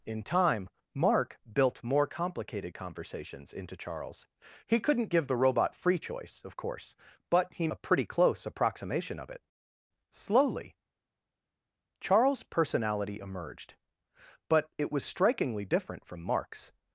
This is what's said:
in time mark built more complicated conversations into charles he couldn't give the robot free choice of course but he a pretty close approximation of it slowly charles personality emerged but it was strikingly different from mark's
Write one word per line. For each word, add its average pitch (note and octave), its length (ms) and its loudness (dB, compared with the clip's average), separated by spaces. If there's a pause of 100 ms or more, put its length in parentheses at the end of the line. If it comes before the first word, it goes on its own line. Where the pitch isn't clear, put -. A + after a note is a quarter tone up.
in A2 200 -6
time D3 440 2 (280)
mark D#3 440 2 (140)
built C3 300 2
more C#3+ 240 2
complicated A2 680 -4
conversations D#2+ 800 -10
into F#2 240 -10
charles D#2 480 -8 (400)
he A#3 140 2
couldn't A3+ 340 0
give E3 140 2
the C3 80 2
robot A#2+ 400 4
free F3+ 240 2
choice - 480 -8
of - 100 -10
course - 400 -6 (340)
but F3 240 4
he E3 180 -2
a - 120 -8
pretty D3+ 220 2
close E3+ 400 2
approximation G#2+ 760 -2
of C2+ 120 -12
it - 100 -12 (680)
slowly G#3+ 680 0 (1200)
charles B3 420 4
personality G#2+ 760 0
emerged F2+ 540 -10 (760)
but D#3 280 4
it D3 140 -2
was C#3+ 140 0
strikingly C3+ 640 0
different F#2+ 380 -2
from F2 160 -12
mark's F#2 520 -4 (220)